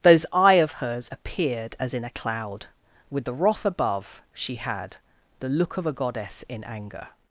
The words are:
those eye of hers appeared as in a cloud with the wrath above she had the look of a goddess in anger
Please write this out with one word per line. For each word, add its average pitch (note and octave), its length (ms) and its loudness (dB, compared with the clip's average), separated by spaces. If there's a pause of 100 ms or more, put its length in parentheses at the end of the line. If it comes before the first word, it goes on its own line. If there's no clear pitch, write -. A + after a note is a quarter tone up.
those E3+ 300 10
eye F#3+ 220 6
of D#3+ 180 4
hers A#2+ 380 -6
appeared A#2+ 680 -4
as C3 140 -2
in A#2+ 120 -4
a A#2+ 60 -10
cloud A2+ 560 -6 (440)
with C#3 140 -4
the B2 100 -4
wrath F#3+ 320 2
above A2+ 560 -2 (120)
she - 220 -8
had G#2 420 -8 (420)
the C3 100 -6
look D#3+ 280 0
of E3+ 100 -4
a D3+ 60 -2
goddess A#2+ 540 -6
in A2+ 160 -10
anger G#2 440 -12 (240)